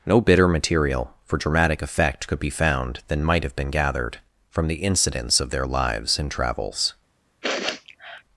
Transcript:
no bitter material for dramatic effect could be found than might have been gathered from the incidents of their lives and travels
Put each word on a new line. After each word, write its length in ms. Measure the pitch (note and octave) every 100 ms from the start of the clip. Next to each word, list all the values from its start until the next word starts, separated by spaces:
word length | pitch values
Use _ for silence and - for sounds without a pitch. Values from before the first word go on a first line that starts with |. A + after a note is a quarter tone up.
no 140 | - A2
bitter 280 | G#2 F2+ F2+
material 640 | E2 - E2 D2 B1+ B1 - _
for 120 | D#2
dramatic 440 | D2+ D#2 E2 D#2
effect 460 | D#2+ - D#2 C#2+ -
could 120 | D2+
be 100 | D2
found 520 | - D#2+ C2 B1 - -
than 160 | D2+
might 200 | D#2 E2+
have 120 | C#2 -
been 140 | C#2
gathered 500 | D2+ C#2+ B1+ A#1 - _ _ _
from 180 | - D#2+
the 80 | E2
incidents 640 | G2 F#2+ - C2 A#1+ -
of 100 | C2
their 160 | C2+ C2
lives 520 | C2 B1 A1 A1+ -
and 140 | D2
travels 640 | - A#1+ A1+ G1+ - - - _ _ _ _ - - - - - - - - _